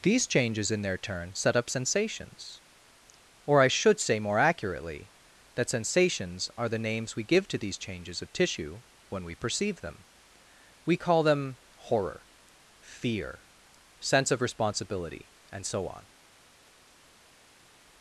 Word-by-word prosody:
These 235 +8 +5
changes 110 - +2
in 110 -1 -1
their 95 -2 -2
turn 90 +2 -8
set 95 +6 +2
up 120 0 +2
sensations; 200 +12 -2 0.8
or 145 -1 +7
I 130 - +9
should 210 +9 +5
say, 110 - +2
more 105 0 0
accurately, - - 0 0.4
that 120 - -1
sensations 110 - +1
are 120 0 -2
the 115 -1 -2
names 110 0 -3
we 115 - -5
give 185 - +4
to 130 - -2
these 100 -7 -6
changes 90 -2 -9
of - - -13
tissue 180 - -1 0.3
when 95 -3 -8
we 85 0 -11
perceive 200 - -2
them: - - -13 0.8
we 170 +2 +4
call 170 -2 +4
them 140 -4 +2 0.2
horror, - - -3 0.5
fear, 115 -5 -6 0.6
sense 135 +1 +3
of 135 - +2
responsibility 105 -7 -3 0.2
and - - -10
so - - -3
on." - - -12
120 Hz, 135 wpm, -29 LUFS, 105-150 Hz, 0.8 s, I